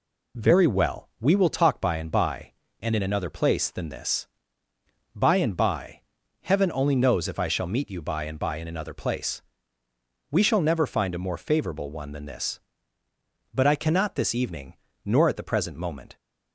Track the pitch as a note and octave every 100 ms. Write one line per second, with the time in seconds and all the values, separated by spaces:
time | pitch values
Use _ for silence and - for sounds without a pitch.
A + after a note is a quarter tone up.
0 | _ _ _ A#2 G#2+ F3+ E3+ F#2 D2+ -
1 | - _ A#2+ G3+ F3 - E3 - F#2 E2
2 | D#2+ G#2+ E2 C2+ - _ _ _ A#2 A2
3 | F#2+ G2+ F2+ - D3 F2 - - E2 B1
4 | - - - _ _ _ _ _ _ _
5 | _ G#2 C3 F#3+ C#3 F2 A2 D2+ - -
6 | _ _ _ _ - F#3+ F#3+ - C#3 C3+
7 | B2+ G2 E2 F2+ E2+ - F2 A2+ - F2+
8 | D#2 D#2 D#2 D#2 F2 D#2 E2 E2 D#2 D2+
9 | B2+ D#2 - - _ _ _ _ _ _
10 | _ _ _ D#3 G#3 G#3+ D#3 E3 D3 A#2
11 | F#2+ F2 F#2 E2+ - D#3 G2+ D2+ D2 D2+
12 | C#2+ D2 D2 B1+ - - _ _ _ _
13 | _ _ _ _ _ A#2 C3+ D3+ D#3 F3
14 | G3+ - A2+ A#2+ A#2 D#2+ C2+ - _ _
15 | G2+ B2 D#3+ A#2 - A2 F2+ D2 F2 C#2
16 | G#1+ - _ _ _